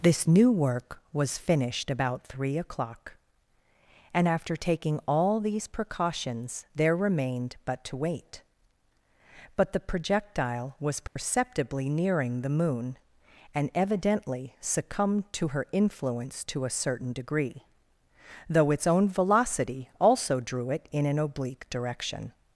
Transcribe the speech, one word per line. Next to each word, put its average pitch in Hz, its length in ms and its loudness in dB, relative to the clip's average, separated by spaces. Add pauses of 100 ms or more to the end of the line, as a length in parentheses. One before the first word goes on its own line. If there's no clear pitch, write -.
This 170 240 4
new 208 240 8
work 135 480 -2 (140)
was 147 240 -2
finished 135 540 0
about 127 340 -2
three 135 320 -4
o'clock, - 600 -8 (1000)
and 175 120 4
after 165 280 0
taking 156 520 -2
all 180 320 2
these 214 280 -4
precautions 131 1040 -6
there 160 220 2
remained 131 720 -2
but 127 200 -6
to - 100 -8
wait. 147 460 -6 (1120)
But 190 180 2
the 190 60 0
projectile 139 1000 -4
was 147 220 -4
perceptibly - 840 -4
nearing 147 540 0
the 135 80 -4
moon, 135 480 0 (560)
and 143 220 0
evidently 185 840 -2
succumbed 202 760 -2
to 165 160 -2
her 135 220 -4
influence 131 720 -2
to 135 200 -4
a 123 100 -4
certain 123 380 -4
degree; 131 480 -4 (880)
though 156 220 6
its 147 160 2
own 180 200 6
velocity 185 840 2 (100)
also 196 400 6
drew 123 320 -4
it 156 200 -4
in 147 140 2
an 147 140 2
oblique 139 500 -6
direction. 120 640 -6 (220)